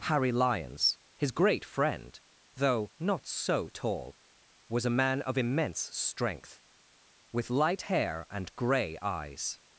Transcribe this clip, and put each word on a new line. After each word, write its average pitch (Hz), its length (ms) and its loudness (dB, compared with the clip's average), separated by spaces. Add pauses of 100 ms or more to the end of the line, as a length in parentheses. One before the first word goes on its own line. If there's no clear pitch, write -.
Harry 135 300 2
Lyons, 104 640 2 (200)
his 135 140 0
great 175 340 2
friend, 82 540 -2 (360)
though 127 440 2
not 175 260 0
so 120 440 0
tall, 76 460 -4 (540)
was 113 160 0
a 120 60 4
man 131 320 2
of 127 140 -2
immense 123 420 0
strength, - 840 -6 (680)
with 117 180 -2
light 151 340 2
hair 92 480 0
and 95 260 -6
grey 120 460 0
eyes. 78 600 -6 (180)